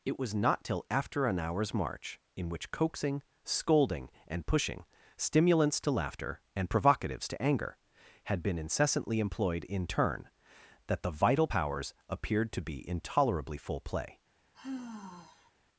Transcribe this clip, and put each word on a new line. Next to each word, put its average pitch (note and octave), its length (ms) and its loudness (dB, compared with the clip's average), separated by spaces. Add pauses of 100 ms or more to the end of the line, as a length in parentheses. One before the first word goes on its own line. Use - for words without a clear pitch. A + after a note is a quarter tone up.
It - 120 -2
was A#2 160 -2
not A2 300 2
till F#2+ 260 -2
after C#3 360 0
an G2+ 120 2
hour's E2+ 360 -2
march, - 460 -4 (160)
in F2 140 -4
which E2 220 -6
coaxing, C#3+ 500 -2 (220)
scolding, B2+ 640 2 (180)
and - 200 -4
pushing, - 380 0 (320)
stimulants D#3+ 640 4
to D3 100 0
laughter D2 500 -4 (140)
and F#2+ 140 -2
provocatives F#2 600 2
to - 140 -6
anger, C3+ 360 0 (460)
had F#2 180 -2
been F2 160 0
incessantly A2+ 600 0
employed G2 460 0
in F#2 200 -2
turn, F2+ 440 0 (560)
that - 160 -2
the F2+ 80 -2
vital B2 380 4
powers D2 480 -2 (160)
appeared A2 440 0
to F#2+ 80 -4
be D2+ 260 -8
in F2 140 -2
tolerably E2 560 0
full C#2+ 240 -6
play. - 380 -6 (1600)